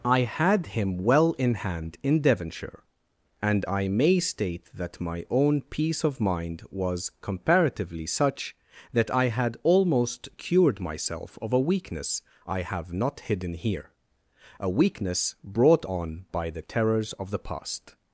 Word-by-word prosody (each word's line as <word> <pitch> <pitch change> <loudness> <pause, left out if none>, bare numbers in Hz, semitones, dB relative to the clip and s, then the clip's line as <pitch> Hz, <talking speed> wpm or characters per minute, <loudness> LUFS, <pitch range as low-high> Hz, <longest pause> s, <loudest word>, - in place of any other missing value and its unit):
I 125 +1 +5
had 170 - +2
him 95 -5 -2
well 140 - +5
in 125 -2 +2
hand 85 -6 -6
in 150 +3 +3
Devonshire, 85 - 0 0.6
and 105 -2 +1
I 100 +1 0
may 145 - +4
state 95 - -3
that 90 -1 -8
my 85 -1 -5
own 145 +3 +3
peace 155 +4 -2
of 145 -4 0
mind 85 -5 -2
was 90 -2 -3
comparatively 100 - +1
such 140 - 0 0.4
that 115 -1 +2
I 130 0 +4
had 120 0 -1
almost 145 -10 +3
cured 170 - +3
myself 80 -5 -5
of 110 +2 -6
a 125 - +6
weakness 130 - -1 0.2
I 95 -1 -2
have 85 0 -6
not 125 +10 -2
hidden 90 -5 -3
here 85 -2 -4 0.7
a 95 - -2
weakness 95 - +1
brought 120 +11 +5
on 85 -1 -6
by 85 0 -3
the 80 -1 -9
terrors 110 +3 0
of 95 0 -9
the 100 - -2
past. - - -8
105 Hz, 150 wpm, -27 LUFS, 90-135 Hz, 0.7 s, a